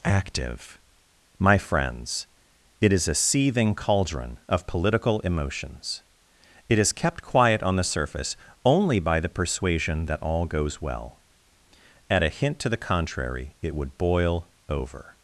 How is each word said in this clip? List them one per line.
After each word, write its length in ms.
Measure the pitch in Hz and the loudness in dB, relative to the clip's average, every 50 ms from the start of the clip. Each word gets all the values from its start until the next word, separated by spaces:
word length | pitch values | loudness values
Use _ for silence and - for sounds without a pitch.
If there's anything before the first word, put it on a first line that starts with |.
| - | 2
"Active! 760 | - 98 98 92 - - - 64 60 58 - - - - - _ _ _ _ _ _ _ _ _ _ _ | 4 2 2 2 0 -4 -4 -4 -4 -6 -10 -14 -20 -20 -20 _ _ _ _ _ _ _ _ _ _ _
My 200 | _ 92 98 101 | _ 4 6 6
friends, 680 | 95 - - 87 76 67 64 60 60 60 - - - - _ _ _ _ _ _ _ _ _ _ _ | 6 4 0 0 0 0 -2 -6 -8 -10 -8 -10 -10 -10 _ _ _ _ _ _ _ _ _ _ _
it 120 | 107 104 | 4 4
is 160 | 98 90 - | 4 4 2
a 80 | 82 76 | 0 0
seething 600 | - - - - 139 139 139 113 123 110 107 101 | 0 0 2 2 2 2 2 2 2 2 2 0
cauldron 640 | - - - 104 101 92 - 80 65 60 60 58 - _ - | 0 0 0 2 2 2 0 -4 -6 -8 -8 -12 -14 _ -2
of 160 | - 87 - | -2 -2 -2
political 540 | - - 87 85 104 107 113 - 120 107 107 | -4 -2 0 2 2 2 2 0 0 -2 0
emotions. 800 | - 90 87 80 71 69 - - - - - - - - - - _ _ _ _ _ _ _ _ _ - - - _ | 0 0 0 0 -2 -4 -6 -8 -12 -12 -14 -14 -10 -10 -12 -12 _ _ _ _ _ _ _ _ _ -20 -20 -20 _
It 120 | - 117 104 | 0 2 4
is 120 | 104 - | 4 2
kept 300 | - - - 170 - - | 0 0 -2 -2 -2 -4
quiet 400 | - - - 135 123 117 110 107 | -12 0 4 4 6 6 4 2
on 140 | - 95 95 | 0 0 0
the 80 | 95 87 | 0 0
surface 520 | - - - 73 - - 73 65 - - - - - - _ _ | 0 -2 -2 -4 -4 -4 -8 -8 -8 -8 -10 -14 -20 -20 _ _
only 340 | 123 143 185 208 175 127 98 | 4 4 4 4 2 2 2
by 200 | 78 82 82 80 | 2 2 2 2
the 100 | 80 87 | 0 -2
persuasion 760 | - - 90 - - - 98 92 85 80 - - 78 78 82 | -2 -2 -2 -2 -2 -2 0 0 0 0 0 -2 -2 -2 -2
that 140 | 73 78 - | -4 -4 -4
all 240 | - 78 80 82 85 | -4 -2 -2 -2 -2
goes 360 | - - 76 76 73 - - | -2 0 -2 -2 -2 -4 -6
well. 380 | - 71 60 58 57 60 - _ _ _ _ _ _ _ _ _ _ _ - _ - - _ _ _ _ | -8 -6 -6 -8 -10 -14 -16 _ _ _ _ _ _ _ _ _ _ _ -20 _ -20 -20 _ _ _ _
At 140 | 190 190 - | 2 2 2
a 60 | 76 | 0
hint 300 | - - 139 143 - - | 0 -2 -2 -2 -2 -2
to 100 | - 120 | -2 -4
the 80 | 113 | -4
contrary 800 | - - - 95 87 82 - - - 65 62 64 64 65 71 - _ | -4 -2 0 0 0 0 -2 -4 -6 -6 -4 -6 -8 -10 -12 -12 _
it 140 | - 80 73 | -8 -6 -4
would 240 | 76 71 65 - | -4 -6 -6 -4
boil 500 | - 90 87 87 87 87 85 85 85 85 _ _ _ _ - | -2 0 2 2 4 2 2 0 -2 -4 _ _ _ _ -6
over." 460 | 76 69 65 64 - 60 - - - _ | -4 -4 -4 -6 -10 -16 -18 -18 -20 _